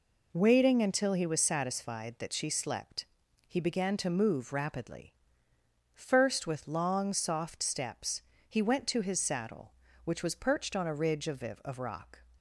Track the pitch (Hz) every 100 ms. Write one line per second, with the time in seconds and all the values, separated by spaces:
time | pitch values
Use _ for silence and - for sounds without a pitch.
0 | _ _ _ 170 214 254 262 247 208 -
1 | 202 185 170 160 - 156 127 - - 113
2 | 113 120 - - 156 - 151 107 - -
3 | - _ _ _ _ 180 165 185 190 202
4 | 185 175 220 143 117 139 147 135 - 64
5 | 78 _ _ _ _ _ _ _ _ -
6 | - 254 262 - - 151 - 160 175 190
7 | 196 190 - 160 165 - - - 120 -
8 | - - _ _ _ 220 208 269 - 240
9 | 190 185 - 135 113 - - - - -
10 | - 165 170 - 254 302 - 196 170 147
11 | 160 156 156 135 117 101 139 123 123 92
12 | - - - -